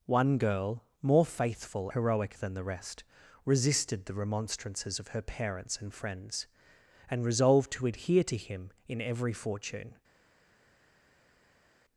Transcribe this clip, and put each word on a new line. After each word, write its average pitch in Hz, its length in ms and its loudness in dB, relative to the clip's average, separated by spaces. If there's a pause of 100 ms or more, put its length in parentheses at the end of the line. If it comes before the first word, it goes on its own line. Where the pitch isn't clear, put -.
One 127 320 4
girl, 104 440 0 (200)
more 147 240 6
faithful 110 640 -4
heroic 110 480 0
than 95 180 -6
the 92 100 -6
rest, - 400 -8 (400)
resisted 131 640 2
the 95 80 -8
remonstrances 104 880 -4
of 98 80 -12
her 113 140 -6
parents - 560 -6
and 101 140 -10
friends, 101 540 -8 (640)
and 123 140 -2
resolved 127 480 6
to 127 160 -2
adhere 120 360 2
to - 120 -2
him 92 360 -10 (140)
in 117 160 -6
every 117 320 -2
fortune. 104 640 -8 (2000)